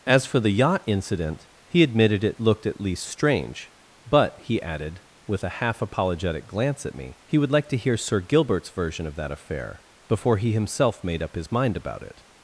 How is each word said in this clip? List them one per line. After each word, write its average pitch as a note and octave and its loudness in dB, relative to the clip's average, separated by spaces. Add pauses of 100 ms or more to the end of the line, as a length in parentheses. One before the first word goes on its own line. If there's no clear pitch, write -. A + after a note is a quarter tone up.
As C3 4
for - 2
the A2 4
yacht C3 2
incident, F2+ -2 (200)
he E3+ 6
admitted A2 4
it - 0
looked A2 2
at - -4
least F#2+ -4
strange; F2 -2 (360)
but, C#3+ 2
he A2+ -2
added, D#2+ -8 (240)
with G2+ -2
a F#2 -4
half A#2 -4
apologetic F2+ -2
glance C3 -4
at - -8
me, B1+ -12 (100)
he D3+ 2
would C#3+ 2
like D3 0
to C3 -2
hear A#2 0
Sir G2+ 0
Gilbert's A2+ 2
version E2 -4
of D2 -8
that D2 -6
affair B1 -10 (220)
before A#2 0
he A2 0
himself A2 0
made E2 -2
up D#2+ -6
his E2 -6
mind A2+ 0
about A1 -10
it. - -18 (200)